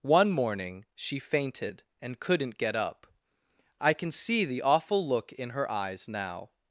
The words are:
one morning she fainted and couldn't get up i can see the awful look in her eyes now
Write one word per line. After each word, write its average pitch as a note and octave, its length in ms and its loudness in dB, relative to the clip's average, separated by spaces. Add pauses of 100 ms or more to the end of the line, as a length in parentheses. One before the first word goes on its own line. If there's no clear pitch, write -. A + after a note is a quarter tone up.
one F3 280 6
morning G2+ 540 -2 (100)
she - 240 -6
fainted C3 640 -4 (180)
and B2 180 -10
couldn't C#3 380 -2
get A2 180 -2
up G2+ 320 -4 (720)
i D3+ 140 4
can E3 180 -4
see A3+ 340 0
the B2+ 160 -4
awful D#3+ 460 4
look B2 260 0
in B2 180 -8
her C3+ 180 -4
eyes G2 380 -4
now G2 440 -8 (200)